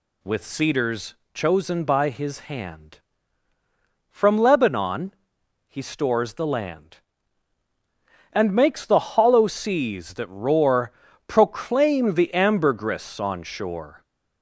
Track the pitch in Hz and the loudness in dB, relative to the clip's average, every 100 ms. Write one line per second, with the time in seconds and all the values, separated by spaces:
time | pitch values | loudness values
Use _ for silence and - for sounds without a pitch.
0 | _ _ 95 107 - - 156 131 117 113 | _ _ -6 -6 -4 -2 0 0 -2 -6
1 | - _ _ - 156 190 180 170 151 139 | -10 _ _ -4 0 0 -2 -4 0 0
2 | 147 127 147 139 - 139 92 80 78 - | 0 -4 -8 -10 -10 -10 -10 -14 -20 -20
3 | _ _ _ _ _ _ _ _ _ _ | _ _ _ _ _ _ _ _ _ _
4 | _ - 202 214 233 277 226 120 95 98 | _ 2 4 6 4 6 4 2 -2 -4
5 | 190 _ _ _ _ _ _ 139 127 - | -8 _ _ _ _ _ _ -12 -12 -4
6 | 143 117 117 - 156 131 95 80 76 - | -2 0 -2 -4 -4 -4 -6 -12 _ -20
7 | _ _ _ _ _ _ _ _ _ _ | _ _ _ _ _ _ _ _ _ _
8 | _ _ _ 202 220 196 294 - - 196 | _ _ _ 0 0 4 2 0 2 2
9 | - - 226 247 220 - 214 180 120 98 | 2 2 6 6 4 -2 -4 -2 -2 -6
10 | 82 95 101 95 120 156 143 127 120 _ | -10 -10 -10 -6 0 2 4 2 -2 _
11 | _ _ - - 214 - - 247 302 277 | _ _ 0 4 4 0 -4 2 2 2
12 | 233 165 180 175 202 208 156 107 110 87 | 0 0 0 2 2 2 0 0 -4 -6
13 | - - 101 92 82 - 95 85 78 - | -8 -6 -6 -6 -10 -8 -8 -8 -12 -20
14 | _ _ _ _ | _ _ _ _